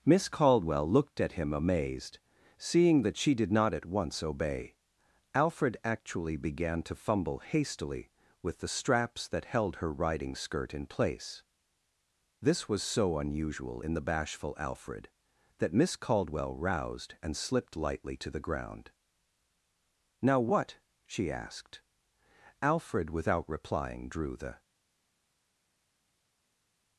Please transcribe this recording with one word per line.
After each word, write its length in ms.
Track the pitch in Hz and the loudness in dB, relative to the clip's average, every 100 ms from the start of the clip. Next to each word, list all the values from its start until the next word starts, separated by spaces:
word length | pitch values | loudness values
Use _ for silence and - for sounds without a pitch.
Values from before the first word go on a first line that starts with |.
Miss 260 | - 185 - | 8 6 4
Caldwell 600 | - 147 120 80 73 76 | 4 6 6 4 0 4
looked 320 | 123 147 - | 4 4 -2
at 120 | 80 | -2
him 200 | - 73 | 0 0
amazed. 640 | 73 85 87 69 64 - - _ _ _ _ | 2 2 2 0 -4 -10 -18 _ _ _ _
Seeing 440 | - 170 175 151 | 2 6 8 8
that 160 | 104 - | 4 2
she 160 | 156 | 2
did 180 | 120 98 | 4 4
not 220 | 110 110 | 4 4
at 140 | 82 85 | 0 -2
once 340 | 98 78 - | -2 0 -2
obey, 540 | 80 71 78 65 60 _ _ _ _ _ _ | -4 -2 -2 -2 -8 _ _ _ _ _ _
Alfred 440 | 131 160 - 139 101 | 0 0 2 -2 0
actually 540 | 113 113 - 98 82 78 | -4 -4 -4 -4 -2 -2
began 460 | 80 71 82 82 | -4 -2 -2 -2
to 120 | - | -4
fumble 440 | 87 - 104 78 67 | -6 0 0 0 -4
hastily 720 | - 156 139 - 76 65 - _ _ _ | -2 -2 -2 -6 -6 -8 -10 _ _ _
with 160 | 87 - | -6 -6
the 80 | 90 | -6
straps 600 | - - 120 117 - - | -4 2 2 2 -6 -6
that 180 | 87 | -6
held 320 | - 120 101 78 | -2 0 0 -2
her 140 | 85 | -4
riding 440 | 71 82 80 67 | 0 0 0 -4
skirt 380 | 65 - 76 64 | -8 -6 -4 -4
in 120 | 73 | -6
place. 560 | 71 - 104 64 - - _ _ _ _ _ _ _ _ _ _ | -8 -2 -2 -2 -10 -14 _ _ _ _ _ _ _ _ _ _
This 300 | 131 175 - | 0 0 -2
was 140 | 101 | -4
so 340 | - - 95 78 | -2 0 0 0
unusual 640 | 73 76 78 71 64 60 | -2 -2 -2 -4 -8 -6
in 140 | 78 | -2
the 80 | 80 | -2
bashful 560 | 71 80 76 - 76 - | 0 -2 -4 -6 -8 -6
Alfred 480 | 73 64 - 53 50 _ _ _ _ _ | -6 -6 -10 -12 -14 _ _ _ _ _
that 140 | 98 | 0
Miss 220 | 92 185 | 4 2
Caldwell 600 | - - 107 80 76 67 | 0 0 0 2 -2 -4
roused 600 | 65 87 85 60 62 - - | -2 -2 -2 -4 -8 -12 -10
and 120 | 82 | -6
slipped 420 | 76 - 127 - 82 | -6 0 -2 -2 -4
lightly 400 | 76 69 69 67 | -4 -4 -8 -8
to 140 | - | -8
the 120 | 73 | -8
ground. 480 | 78 73 58 53 - _ _ _ _ _ _ _ _ _ _ _ _ _ | -4 -4 -6 -12 -18 _ _ _ _ _ _ _ _ _ _ _ _ _
"Now 200 | 123 135 | 2 4
what?" 380 | 113 196 - - _ _ _ | 4 0 0 -10 _ _ _
she 260 | - 87 | -4 -2
asked. 500 | 64 55 - - - _ _ _ _ _ _ - _ | -4 -8 -14 -16 -20 _ _ _ _ _ _ -20 _
Alfred, 500 | 143 160 - 104 80 | 0 0 0 -2 0
without 380 | 82 92 87 80 | 0 2 0 0
replying, 600 | 78 - 87 65 60 64 | -8 -2 -2 -2 -6 -8
drew 280 | 82 73 62 | -4 -4 -4
the 220 | 67 - _ _ _ _ _ _ _ _ _ _ _ _ _ _ _ _ _ _ _ _ _ _ _ | -10 -12 _ _ _ _ _ _ _ _ _ _ _ _ _ _ _ _ _ _ _ _ _ _ _